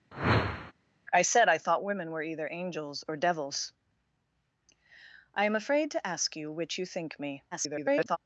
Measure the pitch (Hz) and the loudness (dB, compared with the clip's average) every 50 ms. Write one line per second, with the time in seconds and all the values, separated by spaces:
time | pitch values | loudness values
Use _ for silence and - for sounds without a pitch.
0 | _ _ - - - - - - - - - - - - _ _ _ _ _ _ | _ _ -10 -2 2 4 4 4 4 0 -4 -6 -12 -16 _ _ _ _ _ _
1 | _ - - 180 180 - - 240 226 185 165 156 - - 170 135 175 202 202 190 | _ 2 4 4 4 6 6 6 6 6 4 4 4 2 2 2 2 -2 -4 -4
2 | 170 160 160 160 151 160 160 151 156 139 165 175 180 185 156 156 151 143 143 139 | -4 -6 -4 -4 -4 -6 -4 -4 -6 -6 -4 -6 -6 -4 -4 -6 -6 -6 -8 -8
3 | - - 160 147 156 175 175 160 143 139 139 - - - _ _ _ _ _ _ | -6 -6 -4 0 2 2 2 0 -4 -4 -4 -6 -6 -6 _ _ _ _ _ _
4 | _ _ _ _ _ _ _ _ _ _ _ _ _ _ _ _ _ _ - - | _ _ _ _ _ _ _ _ _ _ _ _ _ _ _ _ _ _ -20 -20
5 | - - - - _ _ _ - 208 208 214 220 214 - 285 294 311 302 - 320 | -20 -20 -20 -20 _ _ _ 0 2 2 2 0 2 2 2 2 2 2 -2 -4
6 | - 196 170 151 - - - 165 151 151 156 165 165 151 - - 185 - - 185 | -4 -2 -2 -2 -2 -4 -4 -6 -8 -6 -4 -4 -4 -4 -4 -6 -6 -6 -6 -8
7 | 165 147 - - 143 143 139 139 _ _ 180 165 - 143 151 147 143 190 277 302 | -8 -8 -8 -6 -6 -8 -8 -10 _ _ -8 -6 -6 -4 -4 -2 2 2 4 4
8 | - - 180 - _ | 4 2 0 -2 _